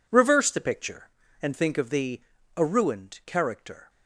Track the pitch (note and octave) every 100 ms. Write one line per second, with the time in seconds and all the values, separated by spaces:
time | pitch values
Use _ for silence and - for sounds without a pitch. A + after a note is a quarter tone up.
0 | _ A#3 B3+ D4 - - - A2 - F#2
1 | - _ _ _ D3 C#3 D#3+ D3+ B2 C#3+
2 | C3 B2 _ _ _ - D#3 A3 F#3+ G#2
3 | F#2+ - - F3 C#3+ G#2 - - - _